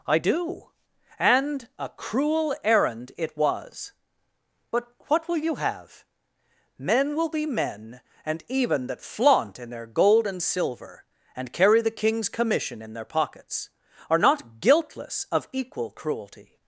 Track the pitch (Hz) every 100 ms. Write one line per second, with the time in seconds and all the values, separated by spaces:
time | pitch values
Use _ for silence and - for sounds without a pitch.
0 | - 156 180 311 339 - - _ _ _
1 | _ - 175 254 285 285 - - 139 -
2 | - 233 294 320 311 240 208 220 143 113
3 | 123 - 156 - 147 113 87 - - _
4 | _ _ _ _ _ _ _ 233 233 _
5 | - 320 330 339 311 220 147 98 87 -
6 | _ _ _ _ _ _ _ - 135 240
7 | 285 302 330 311 302 214 135 104 110 123
8 | _ _ - 160 - 262 240 147 127 123
9 | - - 269 202 110 123 120 120 117 110
10 | 196 220 208 185 - 185 156 120 92 90
11 | _ _ _ - 131 - 196 220 226 220
12 | 214 226 - - 226 180 - 113 110 113
13 | 110 156 147 - - - - _ _ -
14 | - 165 208 302 120 113 180 311 320 -
15 | - - - 160 - 262 262 - 113 -
16 | 151 127 101 - 104 _